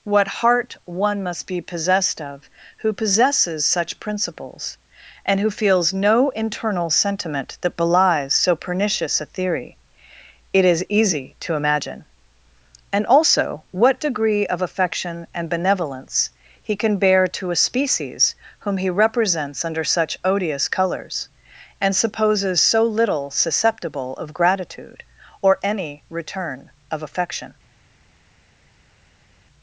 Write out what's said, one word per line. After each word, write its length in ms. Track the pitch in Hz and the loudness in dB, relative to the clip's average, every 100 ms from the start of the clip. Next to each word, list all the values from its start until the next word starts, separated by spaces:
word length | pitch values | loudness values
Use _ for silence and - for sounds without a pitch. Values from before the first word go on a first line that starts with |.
What 240 | 208 202 196 | 2 2 2
heart 480 | - 233 240 240 - | 2 2 2 0 -12
one 360 | - 175 202 202 | -10 -2 0 0
must 240 | 180 170 | -4 -6
be 160 | - 180 | -6 -6
possessed 580 | 165 170 160 185 190 - | -4 -4 2 2 2 -4
of 300 | 143 139 - - - _ | -10 -12 -18 -20 -20 _
who 120 | 220 | -4
possesses 760 | 214 214 196 262 277 175 160 143 | -2 0 4 2 2 -2 -2 -2
such 320 | 180 170 - | -2 -4 -6
principles, 800 | - 208 190 - 135 - - - _ - - - | -6 -4 -6 -6 -14 -10 -12 -12 _ -20 -20 -8
and 160 | - 196 | -2 2
who 120 | 110 | 0
feels 420 | - 208 185 165 | 2 4 4 2
no 380 | 190 202 226 277 | 2 4 4 2
internal 580 | 220 220 - 226 185 170 | 0 -4 -2 -2 0 0
sentiment 720 | - 202 202 165 143 127 - | 0 0 -2 -4 -4 -6 -4
that 160 | 180 - | -4 0
belies 560 | 170 175 190 156 139 | 2 4 4 2 0
so 220 | - 185 | 0 2
pernicious 680 | 170 - 180 208 - 151 - | 0 0 -2 0 0 -2 -2
a 60 | 151 | -4
theory, 500 | - 185 147 - - _ _ - - - _ _ | -4 -2 -2 -6 -18 _ _ -20 -20 -20 _ _
it 120 | 190 | 4
is 180 | 185 165 - | 4 4 2
easy 460 | 208 214 160 131 _ | 2 2 0 -6 _
to 120 | - | -4
imagine: 520 | 156 147 147 135 131 - _ _ _ _ _ _ - _ | 0 2 0 -2 -12 -16 _ _ _ _ _ _ -20 _
and 140 | 208 | -2
also 580 | 214 269 320 - 139 151 _ | 4 4 6 2 0 -6 _
what 300 | 180 247 262 | 2 2 2
degree 480 | 294 220 220 208 202 | -2 0 0 2 0
of 160 | 170 | -2
affection 640 | 180 - 180 - 180 170 170 | -4 0 -2 0 -6 -8 -8
and 160 | 175 165 | -8 -4
benevolence 800 | 170 180 196 156 131 - - - _ _ _ | 0 2 2 0 -6 -6 -4 -4 _ _ _
he 120 | - | -6
can 220 | 202 220 202 | -2 0 2
bear 300 | 190 185 185 | 4 4 2
to 240 | - 180 | -2 -4
a 40 | |
species 760 | 170 - 247 285 - 135 - - - - - | -2 0 0 -2 -2 -4 -2 -2 -2 -20 -8
whom 200 | 208 196 | -4 -2
he 120 | 185 | 0
represents 720 | 180 220 240 208 170 143 143 | 2 2 2 0 -2 -4 -6
under 200 | 165 160 | -4 -4
such 340 | 156 175 160 - | -2 0 -2 -2
odious 440 | 185 196 175 139 - | -2 0 -2 -2 -4
colours, 600 | - 185 135 - - - _ _ - - _ | 0 0 -2 -6 -10 -10 _ _ -20 -20 _
and 160 | 196 | -2
supposes 640 | 190 220 214 214 208 196 175 | 0 -2 0 0 2 0 0
so 240 | - 220 | 2 2
little 460 | 226 214 226 156 139 | 2 2 0 0 -2
susceptible 840 | - 165 - 226 220 165 143 127 | -2 -2 2 0 0 -8 -6 -6
of 200 | - 151 | -8 -10
gratitude 720 | 147 175 190 180 - - - - - - - | 0 2 2 -4 -12 -16 -20 -20 -20 -20 0
or 160 | 190 190 | 2 4
any 420 | 202 214 160 147 _ | 0 -4 -6 -10 _
return 640 | 165 160 196 170 131 - _ _ | -10 -8 -8 -6 -8 -14 _ _
of 140 | 156 | -8
affection. 500 | 151 - 175 - 127 _ _ _ _ _ _ _ _ _ _ _ _ _ _ _ _ _ _ _ _ _ | -4 -4 -4 -6 -12 _ _ _ _ _ _ _ _ _ _ _ _ _ _ _ _ _ _ _ _ _